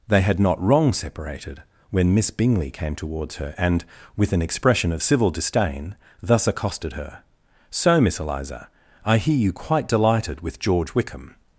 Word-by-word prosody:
They 100 Hz, -3 st, +5 dB
had 100 Hz, 0 st, +1 dB
not 90 Hz, -4 st, +2 dB
wrong 140 Hz, +7 st, +4 dB
separated -, -, -8 dB, 0.3 s
when 90 Hz, -1 st, +2 dB
Miss 110 Hz, +1 st, +2 dB
Bingley 110 Hz, -, 0 dB
came 75 Hz, +2 st, -6 dB
towards 80 Hz, -1 st, -8 dB
her, 70 Hz, +2 st, -8 dB
and, 90 Hz, -1 st, +1 dB, 0.3 s
with 105 Hz, -1 st, 0 dB
an 90 Hz, -, +2 dB
expression 85 Hz, +2 st, +2 dB
of 80 Hz, -, -4 dB
civil 120 Hz, -9 st, +3 dB
disdain, 80 Hz, +2 st, -2 dB, 0.3 s
thus 115 Hz, -4 st, +3 dB
accosted -, -, -3 dB
her, -, -, -12 dB, 0.5 s
"So, 170 Hz, -2 st, +4 dB
Miss 110 Hz, -10 st, +2 dB
Eliza, 70 Hz, -3 st, -8 dB, 0.3 s
I 110 Hz, +2 st, +4 dB
hear 155 Hz, +7 st, +1 dB
you 105 Hz, -8 st, +2 dB
quite 155 Hz, -, -2 dB
delighted 110 Hz, -1 st, +1 dB
with -, -, -9 dB
George 85 Hz, -6 st, 0 dB
Wickham? -, -, -4 dB
95 Hz, 165 wpm, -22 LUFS, 80-115 Hz, 0.5 s, They